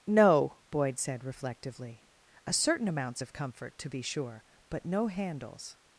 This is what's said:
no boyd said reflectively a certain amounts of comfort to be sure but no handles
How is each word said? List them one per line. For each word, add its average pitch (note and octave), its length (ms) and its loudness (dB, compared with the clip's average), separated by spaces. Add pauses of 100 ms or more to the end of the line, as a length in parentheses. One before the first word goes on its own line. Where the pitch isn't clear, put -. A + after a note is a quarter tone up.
no F#3 500 8 (140)
boyd C#3 260 0
said B2 260 -4
reflectively B2+ 840 -10 (380)
a F#3 60 0
certain C#4 340 2
amounts C#3 340 -2
of - 140 -10
comfort C3 460 -8
to B2 100 -10
be C3 120 -6
sure A#2+ 420 -6 (260)
but - 160 -6
no G3+ 220 0
handles F3 720 -8 (200)